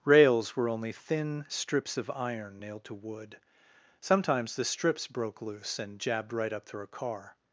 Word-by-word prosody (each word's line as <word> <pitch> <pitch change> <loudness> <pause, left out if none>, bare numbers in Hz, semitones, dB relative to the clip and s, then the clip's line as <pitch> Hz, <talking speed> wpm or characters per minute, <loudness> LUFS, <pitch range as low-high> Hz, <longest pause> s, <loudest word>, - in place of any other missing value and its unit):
Rails 130 -9 +9
were 125 -2 +1
only 115 -1 -3
thin 150 +5 -3
strips 145 -1 -1
of - - -4
iron 110 -6 -6
nailed 105 +1 -11
to 110 - -11
wood. 110 +1 -12 0.6
Sometimes 145 -12 +2
the 130 - -1
strips 165 +6 +1
broke 115 -3 -5
loose 105 -2 -5
and 100 -2 -8
jabbed 110 +2 -2
right 110 -1 -2
up 105 - -6
through 100 -1 -10
a - - -19
car. - - -8
115 Hz, 175 wpm, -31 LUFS, 105-135 Hz, 0.6 s, Rails